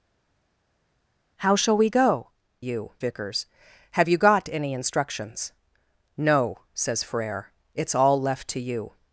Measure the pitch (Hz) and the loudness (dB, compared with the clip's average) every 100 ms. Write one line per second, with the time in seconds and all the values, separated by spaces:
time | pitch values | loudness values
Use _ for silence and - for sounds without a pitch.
0 | _ _ _ _ _ _ _ _ _ _ | _ _ _ _ _ _ _ _ _ _
1 | _ _ _ _ 190 202 - 214 220 247 | _ _ _ _ 0 2 2 4 4 4
2 | 262 139 - _ _ _ 123 117 101 _ | 2 2 -6 _ _ _ -6 -6 -6 _
3 | 123 - 101 104 - _ _ _ _ - | -6 -4 -8 -8 -10 _ _ _ _ 0
4 | 165 175 208 208 - 156 143 127 127 151 | 2 6 4 4 0 -6 -4 -4 -4 -4
5 | 139 - 107 - - _ _ _ _ _ | -4 -6 -10 -10 -14 _ _ _ _ _
6 | _ - 151 147 117 95 _ - - 117 | _ -2 2 2 2 -4 _ -8 -4 -4
7 | - 120 110 101 - _ _ - 123 127 | -4 -4 -4 -6 -10 _ _ -8 -2 4
8 | 135 139 135 131 - 131 123 120 101 _ | 4 4 0 -4 -6 -8 -6 -6 -6 _
9 | _ | _